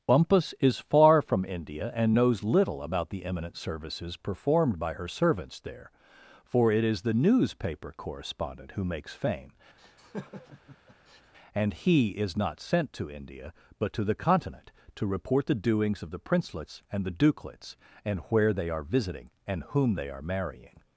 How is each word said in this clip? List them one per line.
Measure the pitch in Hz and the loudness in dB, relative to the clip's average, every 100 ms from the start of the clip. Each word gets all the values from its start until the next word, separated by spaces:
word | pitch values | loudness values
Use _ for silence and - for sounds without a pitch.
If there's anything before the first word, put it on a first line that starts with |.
| - | 6
Bumpus | 131 165 196 - - | 4 6 4 2 2
is | 135 - | 2 2
far | - 151 156 156 | 2 8 8 8
from | - 101 | 4 0
India | 95 90 73 76 107 | 0 -6 -6 -6 -4
and | - 113 | 0 4
knows | 113 123 107 | 4 4 2
little | 101 165 185 71 | 2 2 2 -4
about | 73 90 85 | -4 -4 -4
the | 95 | -6
eminent | 90 90 85 - | -6 -6 -6 -8
services | - 80 78 - 85 | -8 -8 -8 -10 -10
performed | 85 - 92 - 165 151 85 | -8 -8 -4 0 2 2 -2
by | 85 | -6
her | 80 87 | -6 -10
servants | - 170 107 69 - | 0 0 0 -6 -12
there, | - - - _ _ - - - | -14 -14 -18 _ _ -20 -20 -20
for | _ 123 117 | _ 2 4
it | 107 | 4
is | 113 107 | 2 0
the | 113 | 0
newspaper | 110 165 254 127 - 92 73 76 | 2 4 4 2 -2 -8 -6 -12
correspondent | - 85 71 - - 78 65 - | -10 -10 -10 -12 -8 -8 -8 -12
who | - | -6
makes | 90 80 - | -4 -6 -10
fame, | - 131 78 67 _ - _ - _ - 208 - - - 147 - - _ - _ - _ - - | -6 -4 -6 -10 _ -20 _ -20 _ -14 -14 -14 -18 -20 -20 -20 -20 _ -20 _ -20 _ -20 -8
and | 104 104 | -2 -2
he | - 185 160 110 | 0 2 4 2
is | 92 104 92 | -2 -4 -2
not | 95 - | -4 -4
sent | - 170 147 | -2 -2 -2
to | - 78 | -8 -10
India | 73 67 67 69 - _ - | -10 -14 -14 -16 -18 _ -6
but | 104 | -6
to | - | -2
the | 104 104 | -2 0
continent, | - 185 90 - - _ - - | 2 2 0 -14 -20 _ -20 -6
to | 101 | -2
report | 95 - 131 | -2 0 0
the | - | 2
doings | 107 113 107 107 104 | 0 2 2 0 -2
of | 82 | -6
the | 87 | -12
princelets | - 180 - - 76 - _ | -2 -2 -2 -10 -12 -16 _
and | 101 | -4
the | - | -4
dukelets, | 85 151 - - - - - _ - | 2 2 2 -10 -16 -20 -20 _ -8
and | 104 98 - | -4 -4 0
where | 113 107 | 4 4
they | 95 85 | 2 -2
are | 80 | -4
visiting | 73 127 104 69 64 _ | -2 -2 -2 -8 -14 _
and | - 90 | -6 -6
whom | - 139 131 | -2 0 0
they | 90 69 | 0 -4
are | 69 | -8
marrying. | 78 95 85 65 - - _ | -6 -4 -4 -8 -20 -20 _